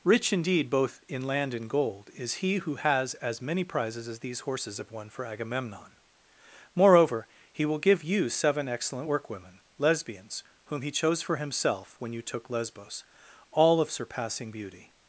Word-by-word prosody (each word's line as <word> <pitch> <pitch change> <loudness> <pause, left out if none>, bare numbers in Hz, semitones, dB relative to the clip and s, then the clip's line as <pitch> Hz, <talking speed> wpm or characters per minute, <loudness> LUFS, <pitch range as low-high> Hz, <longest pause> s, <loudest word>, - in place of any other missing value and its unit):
Rich 225 -1 +5
indeed 175 -4 +2
both 135 -2 +1
in 130 0 -6
land 135 -1 0
and 115 -1 -6
gold 110 -7 -1
is 120 -1 -4
he 190 +1 +2
who 175 -7 -3
has 130 -2 +2
as 115 0 -5
many 165 +8 -1
prizes 115 -10 -4
as 115 -1 -9
these 125 0 -6
horses 130 -6 -5
have - - -11
won 110 -1 -11
for 130 +4 -8
Agamemnon. 115 0 -7 0.8
Moreover 170 - +7 0.3
he 150 - 0
will 155 0 0
give 185 +2 +5
you 180 - +1
seven 145 +1 +1
excellent 125 +4 -4
workwomen, 100 -10 -5 0.2
Lesbians, 145 - 0 0.2
whom 145 -3 -6
he 145 +1 -5
chose 160 +2 +2
for 170 - -1
himself, 130 -9 -2
when 115 -2 -8
you 115 - -7
took 120 +1 -7
Lesbos, 115 -4 -6 0.5
all 160 +1 +7
of 155 - +1
surpassing 115 -1 -5
beauty. 100 -5 -13
130 Hz, 170 wpm, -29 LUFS, 115-155 Hz, 0.8 s, Moreover